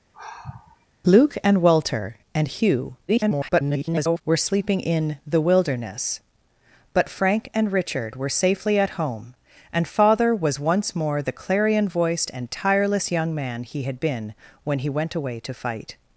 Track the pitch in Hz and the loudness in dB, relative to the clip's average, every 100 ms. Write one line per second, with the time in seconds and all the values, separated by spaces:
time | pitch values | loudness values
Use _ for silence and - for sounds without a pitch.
0 | _ - - - - - - _ _ _ | _ -20 -18 -16 -16 -18 -20 _ _ _
1 | 180 196 294 - 202 196 170 160 - 113 | 6 8 6 2 2 6 6 4 2 -6
2 | 101 113 _ 151 147 - 220 127 135 131 | -6 -12 _ -2 -2 0 2 2 -2 -12
3 | - 226 214 147 - 170 139 143 143 165 | -2 0 2 0 0 0 2 -2 0 0
4 | 147 165 - 160 - 202 196 190 - 165 | 0 -2 0 0 0 -2 0 -2 0 0
5 | 156 143 - 160 156 185 156 123 113 110 | 0 -4 -2 0 4 2 2 -4 -6 -8
6 | - - _ _ _ _ _ _ _ 185 | -8 -8 _ _ _ _ _ _ _ -2
7 | - - 190 214 - 220 214 190 - 131 | -2 0 0 0 -2 -2 0 0 -2 -6
8 | 113 127 135 - 185 190 214 208 196 - | -6 -6 -4 0 0 0 0 0 0 -2
9 | 151 208 123 - _ - - 160 165 - | -4 -4 -12 -20 _ -20 -6 -4 -2 4
10 | 208 220 233 220 160 135 147 190 - 170 | 4 6 2 2 0 0 0 0 -2 -4
11 | 156 147 143 - - 196 214 214 202 175 | -2 -2 -4 -8 -2 0 2 2 0 0
12 | 165 170 - 127 123 - 196 196 202 202 | 0 0 -6 -6 -8 -4 0 2 2 0
13 | - 170 165 156 131 117 120 147 131 127 | 0 -2 -2 -2 -4 -6 -8 -6 -6 -2
14 | 160 123 107 - - _ - 139 143 139 | -2 -2 -6 -12 -20 _ -4 -2 -2 -2
15 | 160 170 139 117 - 127 123 113 - - | -4 -4 -6 -8 -10 -8 -6 -6 -10 -18
16 | _ | _